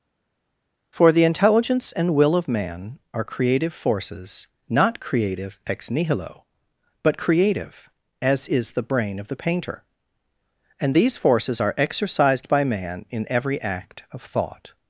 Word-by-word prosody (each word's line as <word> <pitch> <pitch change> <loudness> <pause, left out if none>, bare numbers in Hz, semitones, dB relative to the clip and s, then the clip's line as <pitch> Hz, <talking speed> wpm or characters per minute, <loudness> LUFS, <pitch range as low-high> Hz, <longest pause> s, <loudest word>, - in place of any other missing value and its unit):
For 165 -1 +7
the 165 +1 +5
intelligence 220 +9 +3
and 170 0 0
will 145 +3 +5
of 175 -3 -1
man 105 - -5
are 110 -1 -4
creative 130 +8 -1
forces 95 -2 -3 0.2
not - - +2
creative 95 -2 -4
ex - - -2
nihilo, 150 +4 -3 0.6
but 155 -2 +2
creative 185 +4 0 0.3
as 135 +1 +2
is 120 -3 -1
the 120 -1 -3
brain 110 -7 -2
of 100 - -10
the 135 +3 -9
painter 170 0 -3 1.0
and 140 -1 0
these 240 - +4
forces 120 0 +2
are 105 - 0
exercised 140 - +2
by 145 -1 +3
man 90 -8 -5
in 110 -3 -5
every 135 +3 -1
act 95 -4 -7
of - - -13
thought. - - -6
135 Hz, 140 wpm, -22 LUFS, 110-165 Hz, 1.0 s, For